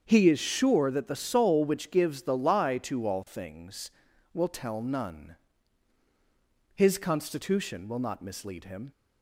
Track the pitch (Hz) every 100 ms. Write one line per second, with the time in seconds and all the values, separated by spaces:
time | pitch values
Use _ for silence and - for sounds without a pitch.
0 | - 220 180 147 - - 262 202 135 135
1 | 135 139 - 240 220 156 147 151 - 185
2 | 175 139 - 131 139 202 151 127 - 131
3 | 110 95 95 - 87 78 87 - - _
4 | _ _ _ 180 175 - 120 110 120 139
5 | 104 78 76 85 _ _ _ _ _ _
6 | _ _ _ _ _ _ _ - 196 185
7 | 185 151 - 156 - 196 - 85 101 120
8 | 123 98 92 - 104 87 95 95 135 _
9 | _ _